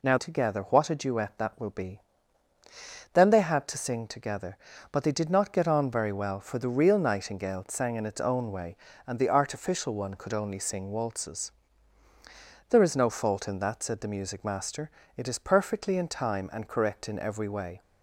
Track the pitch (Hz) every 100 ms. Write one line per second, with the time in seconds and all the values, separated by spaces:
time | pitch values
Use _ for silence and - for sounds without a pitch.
0 | 135 127 - 160 117 101 95 131 151 151
1 | 135 117 104 - 107 - 110 - 92 98
2 | _ _ _ _ _ _ - - - -
3 | - 175 196 220 165 151 - - - 117
4 | 113 113 110 101 92 98 - - - 147
5 | 151 143 165 190 202 185 170 151 139 117
6 | 107 98 101 98 - 123 123 123 170 208
7 | 143 101 - 95 98 95 - - 123 117
8 | 107 - - 127 117 95 87 - - -
9 | - 120 131 139 139 - - 180 - 107
10 | 98 98 - 107 104 95 - 98 95 107
11 | 117 - - 78 - _ _ _ _ _
12 | _ _ - - - - _ 240 180 139
13 | 120 - 113 98 - 95 98 113 - 107
14 | 104 101 95 98 107 98 - - 151 _
15 | _ - 123 120 - 190 190 214 - 185
16 | 175 - 120 98 95 110 110 - 107 -
17 | - 104 107 107 104 101 87 92 _ _